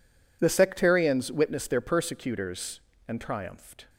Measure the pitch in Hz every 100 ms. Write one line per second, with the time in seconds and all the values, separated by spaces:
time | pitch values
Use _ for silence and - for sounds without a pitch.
0 | _ _ _ _ 165 - 190 - 180 180
1 | 160 131 120 127 147 139 - 127 - 170
2 | - 135 135 107 92 90 - - _ _
3 | - 117 - 117 92 92 - - -